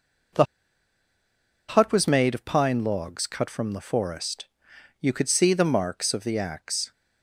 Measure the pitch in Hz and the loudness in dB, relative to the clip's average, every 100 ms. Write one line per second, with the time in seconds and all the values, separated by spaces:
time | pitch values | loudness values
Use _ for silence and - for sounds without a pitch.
0 | _ _ _ - 113 _ _ _ _ _ | _ _ _ 0 0 _ _ _ _ _
1 | _ _ _ _ _ _ - - 220 208 | _ _ _ _ _ _ 0 2 4 2
2 | - 143 127 120 - 156 139 120 110 98 | 4 4 2 0 0 2 2 0 0 -2
3 | 85 82 - - 120 - 113 98 - 123 | -4 -8 -10 -4 -6 -4 -4 -6 -2 -2
4 | 92 82 - - - _ _ - - _ | -2 -6 -10 -10 -16 _ _ -20 -20 _
5 | 143 - 147 - 180 185 170 117 90 - | -4 -2 -2 2 2 4 2 2 0 -4
6 | - 110 117 110 92 78 - - - _ | -4 -4 -2 -2 -4 -8 -8 -8 -8 _
7 | _ _ | _ _